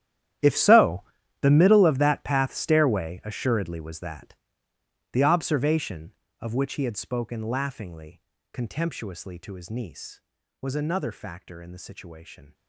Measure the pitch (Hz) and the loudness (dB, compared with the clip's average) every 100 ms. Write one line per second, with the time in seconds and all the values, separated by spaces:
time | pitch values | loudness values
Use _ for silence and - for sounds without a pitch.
0 | _ _ _ _ 143 - - 220 104 87 | _ _ _ _ 2 4 6 8 6 0
1 | _ _ _ _ 139 147 190 214 180 131 | _ _ _ _ 6 6 8 8 6 4
2 | 143 - - 139 135 - - 156 147 101 | 0 0 -2 -2 -2 -4 0 2 4 0
3 | 82 90 107 - 131 113 85 85 78 82 | -4 -8 -10 -4 0 0 -2 -6 -8 -10
4 | 85 73 - _ _ _ _ _ _ _ | -10 -10 -16 _ _ _ _ _ _ _
5 | _ 123 143 170 - 147 143 160 - 82 | _ 0 2 2 0 0 2 0 -2 -10
6 | 82 _ _ _ 113 120 135 - 127 107 | -12 _ _ _ -4 -2 -2 -2 -4 -4
7 | - 123 117 113 110 127 139 - 92 82 | -6 -6 -4 -6 -4 -4 -6 -8 -12 -12
8 | 78 82 _ _ _ - 120 - 165 - | -16 -20 _ _ _ -8 -6 -4 -4 -4
9 | 107 87 95 90 - 92 87 117 98 69 | -10 -10 -10 -12 -10 -12 -8 -8 -8 -12
10 | - - _ _ _ _ 135 143 151 185 | -18 -20 _ _ _ _ -6 -4 -2 -2
11 | 139 - 95 85 - 85 85 87 - 95 | -4 -8 -12 -14 -14 -14 -12 -12 -14 -14
12 | 87 80 82 - 71 _ | -14 -16 -18 -20 -20 _